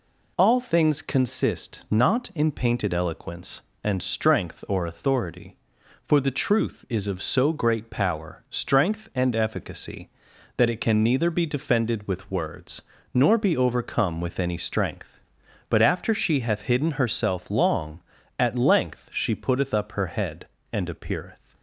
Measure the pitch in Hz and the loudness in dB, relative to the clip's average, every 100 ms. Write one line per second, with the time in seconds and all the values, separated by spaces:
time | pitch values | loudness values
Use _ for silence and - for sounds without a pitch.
0 | _ _ _ - 196 254 - 170 156 147 | _ _ _ 2 4 4 2 4 4 2
1 | - 131 123 - 123 90 - - - 107 | 0 0 2 0 0 0 -8 -14 0 4
2 | 131 233 - - 156 - 120 120 101 87 | 4 2 -4 -2 -2 0 0 0 0 0
3 | 87 80 - 87 90 - _ _ 110 95 | -2 -4 -8 -10 -10 -14 _ _ -2 -2
4 | - - 160 135 85 - - 95 85 - | -4 0 2 2 0 -10 -4 -2 -2 -2
5 | 135 131 90 - - - _ _ _ - | 0 0 -2 -8 -16 -20 _ _ _ -20
6 | _ 147 135 131 - 214 107 - - 110 | _ 2 2 -4 0 0 0 -6 -6 -4
7 | 98 95 - - 143 156 117 113 110 - | -2 -4 -2 2 2 2 0 0 -6 -2
8 | 95 78 80 - _ - - 135 170 208 | -2 -2 -8 -16 _ -8 0 2 2 -2
9 | - 131 127 113 110 92 - 87 - - | -6 -2 0 2 0 -2 -8 -10 -8 -10
10 | 90 _ _ - - - 117 117 117 107 | -14 _ _ -20 -12 0 0 2 2 4
11 | 110 131 170 165 165 143 - 117 113 113 | 4 2 2 0 -2 -4 0 0 2 -2
12 | 101 92 - 95 80 87 - - _ - | -2 -6 -2 -4 -4 -8 -12 -14 _ -20
13 | _ 127 151 220 202 131 127 120 117 - | _ 2 4 4 2 2 2 0 -2 0
14 | 92 82 85 - 87 87 - - 92 - | 0 0 -4 -2 -2 -2 -4 -2 -2 -4
15 | - _ _ _ _ - _ 110 117 180 | -20 _ _ _ _ -20 _ 2 4 2
16 | - 214 - 143 117 104 - 123 160 139 | -2 -2 0 0 0 -2 0 0 0 0
17 | 120 - 107 92 - 107 180 120 78 80 | -2 0 -2 -2 -2 0 2 0 -4 -12
18 | _ _ _ - 123 117 131 196 87 - | _ _ _ -2 -2 2 4 4 0 -10
19 | - - - 107 - 127 139 107 - - | -12 -6 -2 -2 0 0 2 -2 -2 -4
20 | 92 - 92 82 - _ _ 107 87 82 | -2 -2 -4 -6 -18 _ _ -4 -4 -6
21 | - 87 98 - _ _ | -6 -6 -6 -20 _ _